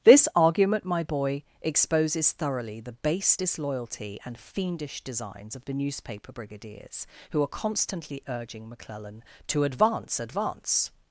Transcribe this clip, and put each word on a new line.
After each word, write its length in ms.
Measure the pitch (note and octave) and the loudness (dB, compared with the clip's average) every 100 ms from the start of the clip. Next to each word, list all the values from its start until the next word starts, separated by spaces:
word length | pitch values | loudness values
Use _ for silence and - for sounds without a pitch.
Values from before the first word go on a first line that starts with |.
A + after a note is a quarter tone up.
This 240 | A3 C#4 - | 12 10 10
argument, 480 | F3 E3 E3 G3 G#3+ | 6 4 6 2 2
my 200 | F#3 F3 | -2 -4
boy, 400 | E3 D3 C#3 C#3+ - _ | -2 -2 0 -2 -8 _
exposes 680 | D#3+ D3 - D#3+ D#3 D#3+ D3+ | -2 0 2 2 2 0 -2
thoroughly 480 | - D3 C3 A2+ A2 | 0 -2 -2 -6 -8
the 140 | A#2+ | -12
base 440 | A#2 D3+ F#3 - - | -4 -2 0 0 0
disloyalty 840 | F3+ - D3 C3 A#2+ - G#2+ G2+ | -2 -2 -4 -4 -6 -8 -10 -10
and 140 | B2+ A#2 | -12 -14
fiendish 640 | - - F#3 E3+ D3 - | -8 -4 -2 -4 -6 -10
designs 540 | - A2+ G#2+ G#2 G#2+ A#2+ | -8 -8 -8 -10 -12 -12
of 80 | |
the 100 | B2+ | -6
newspaper 580 | C#3 C#3 C#3 - G#2 - | -2 -2 -4 -10 -10 -10
brigadiers 760 | A#2+ G#2+ G#2+ A2 G#2 - - - - - | -12 -12 -12 -14 -14 -14 -14 -14 -18 -2
who 100 | D3+ | 0
are 180 | C#3+ - | 0 0
constantly 640 | A3 G#3+ - E3+ - C#3 - | -2 -2 -2 -4 -8 -10 -6
urging 400 | B2 A#2 A2 A2 | -8 -8 -12 -12
McClellan 560 | A#2+ - G#2+ G#2 G#2+ - - - | -14 -12 -10 -10 -14 -18 -18 -4
to 180 | D3 | 0
advance 560 | C#3+ B2+ A3 E3+ - - | 0 4 2 2 -6 -8
advance 720 | A#2 D#3 G#3+ - - - - _ _ | -4 -2 -4 -4 -2 -2 -2 _ _